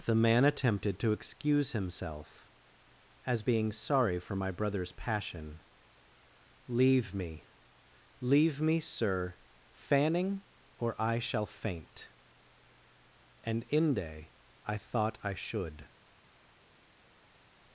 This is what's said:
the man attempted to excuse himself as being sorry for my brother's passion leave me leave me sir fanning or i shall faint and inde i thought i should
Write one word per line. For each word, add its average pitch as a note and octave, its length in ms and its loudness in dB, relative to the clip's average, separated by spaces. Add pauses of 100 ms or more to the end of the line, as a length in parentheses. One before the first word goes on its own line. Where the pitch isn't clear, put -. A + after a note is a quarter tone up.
the A2+ 100 2
man A2+ 300 6
attempted A2 540 2
to A2+ 120 2
excuse D3 600 0
himself F2 760 -6 (720)
as A#2+ 200 -2
being A2 320 2
sorry B2 440 2
for G#2 200 -4
my F#2+ 120 0
brother's G2 440 -2
passion D#2+ 680 -6 (1080)
leave B2 440 4
me E2+ 300 -6 (800)
leave C#3+ 400 2
me D#3+ 180 2
sir F#2 560 -2 (380)
fanning F3 680 0 (340)
or A#2 240 -2
i A#2 180 0
shall A2+ 260 -2
faint - 640 -8 (1400)
and A2+ 240 -2
inde F#2+ 600 0 (380)
i G#2+ 120 -2
thought A2 440 -2
i G2+ 120 -4
should E2+ 540 -6 (1900)